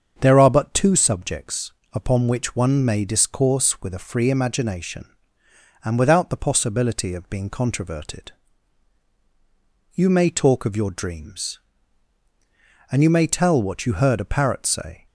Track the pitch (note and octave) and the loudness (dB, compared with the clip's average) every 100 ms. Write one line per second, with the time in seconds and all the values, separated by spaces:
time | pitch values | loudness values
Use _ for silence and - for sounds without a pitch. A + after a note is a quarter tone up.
0 | _ _ C3+ C3+ C3+ C#3 - - G3 F#3 | _ _ 4 8 6 4 0 0 2 4
1 | - F#2+ - D2+ - - - _ _ - | 2 2 -6 -10 -8 -10 -10 _ _ -8
2 | - B2 A#2+ B2 - A#2+ B2+ C#3 B2+ G#2 | 0 2 2 -2 -4 -2 0 2 2 0
3 | G#2 A2 - - C3+ C3 - - F#2+ F2+ | -2 0 -2 0 0 2 0 -2 -8 -10
4 | - B2 A#2+ C3+ B2 B2+ A2+ F#2 - - | -6 -2 0 0 -2 -2 -4 -6 -10 -14
5 | - _ _ _ _ _ _ _ A2 A#2+ | -16 _ _ _ _ _ _ _ -4 0
6 | B2+ E3+ E3+ - - - B2 G#2+ A#2+ - | 4 4 2 -4 -2 -2 -2 -2 -2 -2
7 | F#2+ F2 - G2+ G2 - B2 - F2+ D#2 | -6 -8 -8 -8 -8 -4 -4 -4 -8 -10
8 | - - - _ _ _ _ _ _ _ | -12 -16 -18 _ _ _ _ _ _ _
9 | _ _ _ _ _ _ _ _ _ - | _ _ _ _ _ _ _ _ _ 0
10 | F#3 F#3 F3 - C#3+ B2+ A2 G2+ G2+ F2 | 2 2 2 2 2 2 -2 -4 -4 -6
11 | F#2 E2 F2+ F#2 - - _ _ _ _ | -8 -10 -16 -12 -12 -12 _ _ _ _
12 | _ _ _ _ _ _ _ _ _ C3+ | _ _ _ _ _ _ _ _ _ 2
13 | D#3 E3 D#3+ - F3+ D3+ F#2+ - B2 F#2+ | 4 4 0 0 2 2 0 -4 -6 0
14 | C#3 A2+ G2 - C3+ - - - D#2 - | 0 0 -2 -2 -2 -2 -4 -6 -8 -16
15 | _ | _